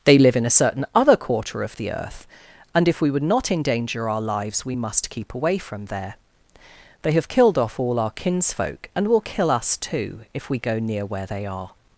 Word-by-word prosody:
They 140 Hz, -1 st, +10 dB
live 130 Hz, -2 st, +7 dB
in 120 Hz, -2 st, +1 dB
a -, -, 0 dB
certain 135 Hz, +3 st, +5 dB
other 265 Hz, +5 st, +8 dB
quarter -, -, -4 dB
of -, -, -8 dB
the -, -, -6 dB
earth, -, -, -9 dB, 0.5 s
and 170 Hz, 0 st, +4 dB
if 170 Hz, -, +2 dB
we 150 Hz, -3 st, +3 dB
would 145 Hz, +1 st, -1 dB
not 225 Hz, +8 st, +1 dB
endanger 120 Hz, -8 st, -1 dB
our 110 Hz, 0 st, -2 dB
lives 105 Hz, 0 st, -3 dB
we 130 Hz, -1 st, -5 dB
must 110 Hz, -4 st, -1 dB
keep 115 Hz, -3 st, -11 dB
away 160 Hz, +9 st, 0 dB
from 105 Hz, -, -11 dB
there. 100 Hz, -1 st, -8 dB, 0.9 s
They 155 Hz, -, +1 dB
have 165 Hz, 0 st, +2 dB
killed 235 Hz, -8 st, +5 dB
off 115 Hz, 0 st, -1 dB
all 125 Hz, -2 st, -1 dB
our 110 Hz, -1 st, -1 dB
kinsfolk 180 Hz, -, -3 dB
and 190 Hz, +3 st, 0 dB
will 225 Hz, -1 st, +4 dB
kill 190 Hz, -5 st, -2 dB
us, 120 Hz, -7 st, +1 dB
too, -, -, -6 dB
if 140 Hz, -, -9 dB
we 135 Hz, -3 st, -2 dB
go 115 Hz, -2 st, -2 dB
near 110 Hz, -2 st, -4 dB
where 95 Hz, -1 st, -7 dB
they 100 Hz, 0 st, -7 dB
are." 95 Hz, -1 st, -9 dB
125 Hz, 215 wpm, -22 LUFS, 110-165 Hz, 0.9 s, They